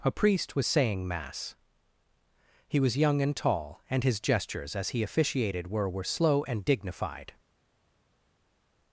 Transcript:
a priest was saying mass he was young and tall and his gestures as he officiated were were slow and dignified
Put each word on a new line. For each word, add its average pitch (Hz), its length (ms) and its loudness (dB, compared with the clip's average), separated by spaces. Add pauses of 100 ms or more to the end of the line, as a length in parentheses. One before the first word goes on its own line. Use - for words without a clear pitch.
a 135 80 2
priest - 440 2
was 139 100 0
saying 107 420 0
mass 80 500 -8 (1080)
he 147 140 2
was 127 160 2
young 147 240 4
and 143 160 0
tall 78 540 -2
and 127 120 2
his 123 180 2
gestures 90 540 -2
as 98 160 -4
he 117 120 0
officiated 101 680 0
were 101 200 0
were 90 140 -4
slow 147 400 2
and 107 200 -4
dignified 90 720 -2 (1600)